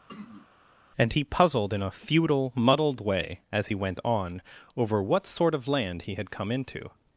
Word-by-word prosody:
And 115 -1 +3
he 150 -2 +1
puzzled 150 - +3
in 100 -2 -2
a 95 - -3
futile, 150 -2 +1
muddled 135 +1 +4
way 95 -2 -2
as 105 -1 -1
he 110 - -2
went 95 -2 -4
on 95 -6 -2 0.3
over 110 -4 +1
what 185 - +1
sort 165 -2 +2
of 140 -3 -5
land 95 -12 -1
he 100 - -7
had 105 -2 -8
come 110 0 -6
into. 130 +1 -6
115 Hz, 175 wpm, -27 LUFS, 100-140 Hz, 0.3 s, muddled